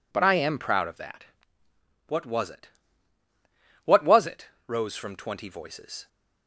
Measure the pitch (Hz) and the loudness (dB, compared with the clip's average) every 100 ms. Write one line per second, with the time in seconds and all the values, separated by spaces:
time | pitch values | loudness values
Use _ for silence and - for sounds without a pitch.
0 | _ - 185 185 147 143 - 98 85 - | _ 2 2 4 0 -2 0 0 0 -8
1 | 78 - - _ _ _ _ _ _ _ | -16 -16 -20 _ _ _ _ _ _ _
2 | _ 160 131 113 92 71 - _ _ _ | _ -6 -2 -4 -4 -10 -20 _ _ _
3 | _ _ _ _ _ _ _ _ - 196 | _ _ _ _ _ _ _ _ 4 4
4 | 151 220 156 - - _ - 117 110 - | 8 6 6 -12 -20 _ -6 -4 -4 -6
5 | 104 98 - 101 104 85 82 - - - | -12 -10 -10 -10 -10 -14 -14 -16 -16 -18
6 | - _ _ _ | -18 _ _ _